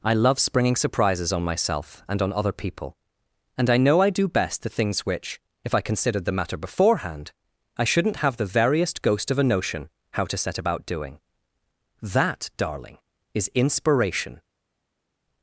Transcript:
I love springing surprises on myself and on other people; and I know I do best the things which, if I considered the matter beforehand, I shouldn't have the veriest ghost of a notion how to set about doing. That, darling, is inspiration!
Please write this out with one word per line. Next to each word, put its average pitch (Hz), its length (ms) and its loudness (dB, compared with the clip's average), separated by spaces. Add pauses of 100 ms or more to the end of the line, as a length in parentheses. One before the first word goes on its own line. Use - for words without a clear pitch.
I 113 120 4
love 123 240 4
springing 123 360 2
surprises 95 560 0
on 87 120 0
myself 82 640 -4
and 90 140 0
on 95 100 0
other 101 180 0
people; - 460 -8 (580)
and 120 140 2
I 120 80 4
know 143 240 6
I 202 80 4
do 196 180 0
best 101 360 -2
the 110 60 -4
things 104 320 -2
which, - 380 -6 (240)
if - 120 -2
I 104 60 2
considered 104 440 -2
the 101 60 0
matter 92 260 -4
beforehand, 87 760 0 (440)
I 120 80 0
shouldn't 170 340 0
have 135 200 0
the 95 140 -2
veriest 135 500 2
ghost 104 280 0
of 131 80 0
a 139 60 2
notion 92 460 0 (220)
how 101 140 -2
to 92 120 -6
set - 200 -4
about 85 280 -4
doing. 76 340 -6 (840)
That, 127 540 -2
darling, 73 420 -6 (360)
is 104 200 -4
inspiration! 127 880 0 (1040)